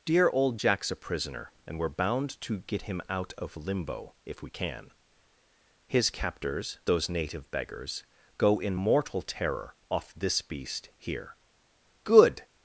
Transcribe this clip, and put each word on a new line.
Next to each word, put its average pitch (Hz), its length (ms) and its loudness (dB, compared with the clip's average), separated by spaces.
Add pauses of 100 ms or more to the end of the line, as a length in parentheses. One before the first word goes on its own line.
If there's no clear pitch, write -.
Dear 175 260 4
old 131 300 0
Jack's 104 320 0
a 90 60 -2
prisoner, 71 560 -8 (160)
and 82 100 -8
we're 80 120 0
bound 110 520 -2
to 104 180 -4
get - 240 -6
him 92 260 -6
out 92 280 -4
of - 180 -10
limbo 78 580 -6 (100)
if - 180 -10
we - 80 -12
can. 69 380 -8 (1000)
His 123 240 2
captors 85 760 -6
those 87 240 2
native 82 420 -6
beggars 65 520 -8 (340)
go 107 220 4
in 90 160 -2
mortal 98 500 0
terror 69 540 -4 (140)
off - 240 -4
this 90 280 -2
beast - 560 -10
here. - 380 -8 (680)
Good! 214 380 10 (240)